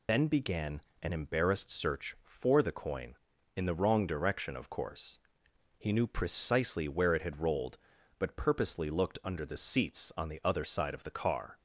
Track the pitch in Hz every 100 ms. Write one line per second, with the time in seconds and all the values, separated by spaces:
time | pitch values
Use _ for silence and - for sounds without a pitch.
0 | - 113 151 151 - 85 76 76 _ _
1 | 87 82 76 80 87 98 - - 80 69
2 | - - - - 127 143 110 - 78 67
3 | 62 - _ _ _ - 90 82 101 110
4 | 90 76 90 - - 65 - - 64 -
5 | - - _ _ _ _ _ _ 107 107
6 | 117 - 87 - - 123 127 - 73 76
7 | 87 80 85 76 80 73 64 - _ _
8 | _ _ 92 - - 147 104 - 78 80
9 | 92 - 95 87 78 73 - 135 85 -
10 | - - 80 78 92 87 78 - 73 71
11 | - - 90 65 50 -